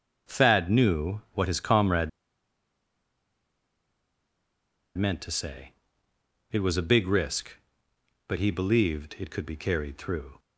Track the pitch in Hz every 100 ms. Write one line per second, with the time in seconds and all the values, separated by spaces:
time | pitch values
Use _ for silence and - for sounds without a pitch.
0 | _ _ _ - 127 104 85 113 117 80
1 | 80 107 _ - 90 85 - 110 101 87
2 | 80 _ _ _ _ _ _ _ _ _
3 | _ _ _ _ _ _ _ _ _ _
4 | _ _ _ _ _ _ _ _ _ 95
5 | 101 82 - - 78 65 67 _ _ _
6 | _ _ _ _ _ 107 95 85 82 120
7 | 90 98 73 - - - _ _ _ _
8 | _ _ - 87 101 87 95 117 92 78
9 | 76 - 87 - 78 78 95 82 73 71
10 | - 85 69 - _